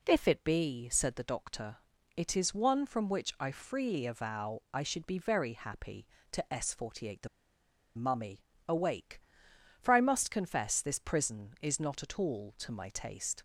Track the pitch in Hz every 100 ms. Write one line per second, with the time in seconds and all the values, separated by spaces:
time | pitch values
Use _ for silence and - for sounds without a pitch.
0 | - 320 - 143 - 160 160 123 120 -
1 | 131 120 123 123 - - 107 - _ _
2 | _ - 170 190 180 202 247 269 277 233
3 | 202 196 - - 135 127 - 269 254 170
4 | 120 117 113 107 104 110 _ 131 147 180
5 | - 185 202 214 127 117 113 98 - 101
6 | - - _ - - 127 - - 117 -
7 | 110 95 - _ _ _ _ _ _ 113
8 | 127 127 107 98 _ _ - 165 180 104
9 | _ - _ - - - - - - 247
10 | 254 262 - 220 180 135 107 - 143 139
11 | - 160 143 107 101 123 151 139 151 139
12 | - - 180 110 104 - - 107 95 -
13 | 117 95 - -